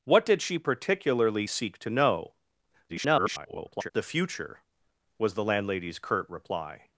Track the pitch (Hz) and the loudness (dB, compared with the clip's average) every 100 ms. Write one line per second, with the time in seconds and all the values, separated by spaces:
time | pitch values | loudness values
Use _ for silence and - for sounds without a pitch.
0 | - 196 220 196 - 170 - 123 - 196 | 6 4 6 2 2 -2 -2 -2 0 0
1 | 147 123 113 107 104 - 110 - 113 117 | 2 4 4 2 -2 -4 -6 -6 -4 2
2 | 139 85 - _ _ _ _ _ _ 82 | 2 2 -4 _ _ _ _ _ _ -4
3 | 139 156 95 - 73 - - - - 110 | 2 2 2 -4 -10 -12 -8 -8 -4 -4
4 | - 160 180 - 73 - _ _ _ _ | -2 -2 -2 -6 -10 -12 _ _ _ _
5 | _ _ 110 95 107 101 101 95 87 80 | _ _ -2 0 0 0 0 -4 -6 -10
6 | - 101 90 82 _ 90 76 - _ | -2 -2 -2 -12 _ -8 -8 -14 _